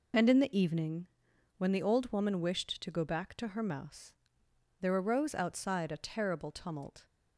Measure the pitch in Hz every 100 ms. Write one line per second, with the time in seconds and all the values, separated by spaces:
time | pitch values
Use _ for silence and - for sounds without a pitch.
0 | _ 220 226 262 277 202 175 165 160 165
1 | 180 _ _ _ _ _ 185 190 196 240
2 | 254 202 208 190 170 185 - - - 170
3 | 156 160 185 - 226 202 214 139 147 -
4 | - _ _ _ _ _ _ _ 185 185
5 | 190 247 302 - 180 - - 185 160 151
6 | - - 202 165 151 - 180 151 139 -
7 | _ _ _